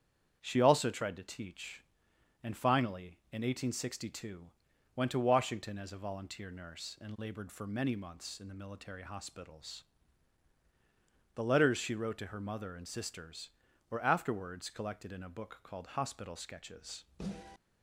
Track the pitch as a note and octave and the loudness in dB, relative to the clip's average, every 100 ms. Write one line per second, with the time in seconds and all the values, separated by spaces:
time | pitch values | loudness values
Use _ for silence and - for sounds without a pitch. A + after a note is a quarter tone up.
0 | _ _ _ _ - B2+ B2+ D3 A#2+ - | _ _ _ _ 2 8 10 10 4 0
1 | G#2+ F#2 F#2 - G2 - - - _ _ | -4 -4 -12 -10 -10 -10 -12 -14 _ _
2 | _ _ _ _ A#2+ G#2+ C3 C3 A#2+ F#2 | _ _ _ _ -6 4 6 8 6 -2
3 | F2+ E2+ _ A2+ A#2+ B2+ B2+ - B2 - | -10 -16 _ 0 0 2 0 0 -4 -4
4 | A2 - A2 F2+ F2 _ _ _ _ - | -8 -6 -8 -10 -14 _ _ _ _ 0
5 | B2+ C3 A#2+ B2+ - A2 - G2+ G2 G2 | 2 4 8 8 6 -4 -6 -8 -8 -6
6 | G2+ G2 F#2+ - G2 F2+ E2+ D#2+ - - | -6 -6 -8 -10 -10 -8 -10 -10 -10 -10
7 | G#2+ G#2+ A2 G#2 F#2+ - G2+ G#2+ C3+ A2 | -10 -6 -6 -6 -10 -6 -2 2 2 0
8 | F2+ E2 - - G2 G2 G2 G2+ - F#2 | -4 -10 -12 -10 -10 -10 -10 -10 -10 -10
9 | F2+ G2+ - - E2 D#2 - - - _ | -8 -10 -10 -12 -14 -14 -12 -14 -16 _
10 | _ _ _ _ _ _ _ _ _ _ | _ _ _ _ _ _ _ _ _ _
11 | _ _ _ - A2+ C#3 D3 A2+ - A2 | _ _ _ -2 6 8 8 6 0 -2
12 | A2+ G#2 G2 G#2 G2+ A2 G2+ F2 F2 A#2 | -2 -4 -6 -4 -4 -4 -6 -8 -8 -6
13 | A2 - E2 D#2+ - _ _ _ _ A#2 | -6 -8 -12 -12 -14 _ _ _ _ 0
14 | A#2+ E3+ - G#2 F2+ F#2 - - G#2 G2+ | 4 4 4 -2 -2 -6 -8 -4 -4 -4
15 | F#2+ F#2+ F#2 F2 G#2 - - F#2+ E2+ - | -8 -8 -8 -8 -10 -12 -10 -10 -4 -2
16 | C3+ - F#2 E2+ - F#2 - D#2+ - - | -2 -4 -10 -8 -10 -12 -12 -14 -12 -14
17 | - - - - - - _ _ | -14 -8 -6 -6 -12 -20 _ _